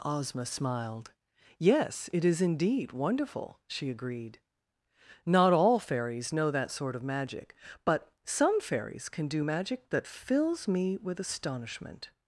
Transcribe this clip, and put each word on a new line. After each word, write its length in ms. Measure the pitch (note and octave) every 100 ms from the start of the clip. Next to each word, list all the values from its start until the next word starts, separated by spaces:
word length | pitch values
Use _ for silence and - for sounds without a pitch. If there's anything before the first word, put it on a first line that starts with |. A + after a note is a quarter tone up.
Ozma 420 | D3+ D3 C3+ C3
smiled. 680 | B2 - C3+ B2 A2+ A2+ A2+ _ _ _ _ _
"Yes, 520 | E3+ D4 - - -
it 140 | F3
is 160 | F3 E3
indeed 520 | F3+ D#3 F3+ C4 D3
wonderful," 680 | B2+ D3 C4 C#4 - - - _
she 240 | - C#3
agreed. 480 | A#2 B2+ A#2+ A2+ - _ _ _ _ _ _ - -
"Not 280 | - F#3 F#3
all 260 | F3 G3 A#3+
fairies 540 | - B2+ A#2+ A#2+ A#2+
know 180 | D#3 D#3
that 200 | C#3 B2
sort 240 | - C3+
of 80 | B2
magic, 520 | C3+ C#3 C3+ G#2+ - - - -
but 260 | - D#3+ - _
some 360 | - - D#4 G#4+
fairies 480 | - B2 G#2+ - -
can 180 | - D3+
do 160 | D#3
magic 480 | D3 D#3 G3 B3+ _
that 180 | D3+ -
fills 600 | - - C4+ D#4+ E4+ -
me 300 | F3+ F#3 F#3+
with 240 | F#3 F3+
astonishment. 920 | F#3+ - D#3 B2+ A2+ - - - - _